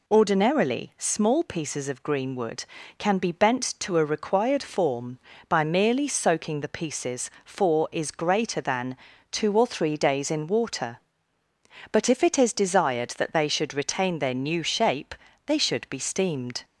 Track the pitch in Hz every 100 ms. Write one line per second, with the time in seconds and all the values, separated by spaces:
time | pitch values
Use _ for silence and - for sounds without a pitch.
0 | _ 214 208 196 214 302 156 117 - _
1 | - - 214 294 339 175 147 147 135 131
2 | - 143 131 127 113 - - - - _
3 | 208 190 180 165 208 254 - - - 170
4 | 151 151 - 190 233 277 - - 160 120
5 | 123 127 - - - 165 151 180 214 254
6 | 285 - 196 160 - 151 143 - 160 -
7 | 127 123 - - - - 190 156 156 165
8 | 151 - 170 196 233 165 143 127 127 131
9 | - - _ - 214 208 233 - 160 151
10 | 156 139 143 156 151 214 226 - 120 117
11 | _ _ _ _ _ _ _ - - 220
12 | 226 254 349 - 240 - 196 196 151 123
13 | 120 - - 165 151 - 151 139 135 -
14 | 190 165 139 127 139 170 151 - 226 139
15 | - - - _ - 302 - 131 - 135
16 | - - 190 143 123 120 - _